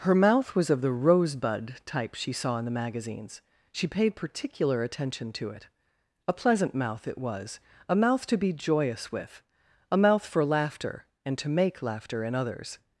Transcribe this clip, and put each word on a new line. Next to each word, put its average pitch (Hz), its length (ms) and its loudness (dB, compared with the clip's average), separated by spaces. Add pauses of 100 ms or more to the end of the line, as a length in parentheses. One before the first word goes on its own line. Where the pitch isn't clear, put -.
Her 185 140 4
mouth 214 400 4
was 170 160 2
of 131 100 4
the 135 100 0
rosebud 127 840 2 (100)
type 120 300 -6
she - 180 -6
saw 123 240 -4
in 117 80 -4
the 120 60 -4
magazines. 113 720 -8 (280)
She - 140 -4
paid 214 300 0
particular 147 640 -2
attention 120 520 -4
to 107 180 -6
it. 104 160 -16 (600)
A 185 60 0
pleasant 220 400 2
mouth 117 340 -4
it - 120 -8
was, 107 400 -6 (280)
a 180 80 2
mouth 240 300 4
to - 100 2
be 190 160 0
joyous 147 600 -2
with, - 320 -10 (480)
a 185 60 4
mouth 208 280 6
for - 180 2
laughter 151 640 -2 (180)
and 135 140 -2
to - 100 -6
make 175 360 0
laughter 110 400 -4
in 113 100 -4
others. 127 460 -6 (220)